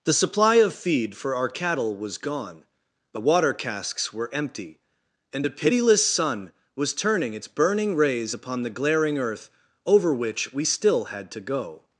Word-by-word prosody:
The 160 - +2
supply 210 +6 +4
of 225 -3 +6
feed 115 - -2
for 135 +4 -4
our 125 0 0
cattle 170 - -2
was 105 0 -7
gone, 145 - -7 0.5
the - - -7
water - - +4
casks - - -4
were 115 +4 -7
empty, 140 - -6 0.5
and 140 +1 -4
a 145 - 0
pitiless 220 - +4
sun 110 - -1 0.2
was 145 +1 -2
turning 200 - 0
its 110 -1 -11
burning 205 +4 +1
rays 125 -7 +1
upon 125 -1 -6
the 120 - -4
glaring 150 +4 +1
earth 115 -5 -5 0.4
over 185 -6 +5
which 120 -1 -3
we 145 +3 -3
still 425 - +2
had - - -11
to - - -9
go. 470 -2 -6
145 Hz, 170 wpm, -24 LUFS, 120-185 Hz, 0.5 s, of